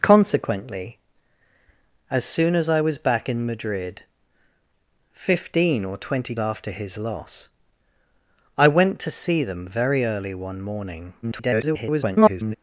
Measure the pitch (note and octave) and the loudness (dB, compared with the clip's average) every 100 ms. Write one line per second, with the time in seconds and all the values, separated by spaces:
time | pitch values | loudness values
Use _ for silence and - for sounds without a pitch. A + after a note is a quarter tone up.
0 | - G#3 G3 C3+ - G2 B2 G2 F#2 - | 10 8 8 0 -2 -6 -6 -10 -10 -14
1 | _ _ _ _ _ _ _ _ _ _ | _ _ _ _ _ _ _ _ _ _
2 | _ C3+ - - E3 F3 D#3+ D#3 D#3 C#3+ | _ -2 0 0 2 2 2 2 2 0
3 | C3 A#2 - A#2 A#2+ A2+ A2 G2 F2+ F#2+ | 0 0 -2 -4 -4 -4 -4 -4 -6 -10
4 | - _ _ _ _ _ _ _ _ _ | -20 _ _ _ _ _ _ _ _ _
5 | _ - - F3 - E3 F3 B2+ F#2+ G2 | _ -8 -2 -2 0 2 2 2 -2 -8
6 | - C3+ B2 A#2 A2 G#2+ - F#2+ G2+ G2 | -4 -4 -4 -4 -4 -4 -8 -8 -8 -6
7 | A2 G2+ - - - _ _ _ _ _ | -6 -6 -10 -14 -16 _ _ _ _ _
8 | _ _ _ _ _ - D3 D3+ F#3+ - | _ _ _ _ _ 4 6 6 2 0
9 | - - - E3 A2+ F2 F2+ A2 B2 C#3 | -6 -4 -2 -2 -2 -6 -6 -2 0 0
10 | A#2 G#2 G2 F#2 F#2+ F#2+ G2 G#2 F#2+ E2 | 0 -2 -6 -8 -8 -8 -8 -6 -8 -10
11 | F2+ - A#2 - B2 A2 D3+ D#3 A2 D3+ | -14 -10 -8 -4 0 0 0 -4 -2 -2
12 | - F#3+ G#3+ F#2+ A2 - | 0 4 4 4 -6 -6